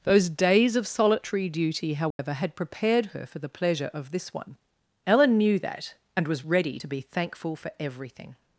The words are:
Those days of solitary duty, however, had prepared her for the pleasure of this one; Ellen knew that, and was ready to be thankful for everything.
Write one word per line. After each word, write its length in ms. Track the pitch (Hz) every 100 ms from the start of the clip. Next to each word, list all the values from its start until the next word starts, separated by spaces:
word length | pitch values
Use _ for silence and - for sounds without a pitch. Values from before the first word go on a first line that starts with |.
Those 260 | - 202 175
days 460 | 156 180 202 240
of 120 | 233 208
solitary 600 | - 214 214 - 196 185
duty, 440 | 156 160 156 160
however, 400 | 147 160 - 139
had 220 | 139 165
prepared 520 | - 170 - 220 233 214
her 180 | -
for 140 | - 156
the 100 | 143
pleasure 420 | - 175 156 139
of 180 | 151 135
this 220 | 175 -
one; 240 | - - 139 _ _ _ _
Ellen 320 | - 233 285 220
knew 220 | 214 202
that, 360 | - - - - _
and 120 | - 156
was 160 | 147
ready 380 | 156 180 156
to 120 | 127 147
be 140 | 135
thankful 540 | - - 170 - 165
for 160 | 160 - -
everything. 560 | 147 127 131 - - 131 _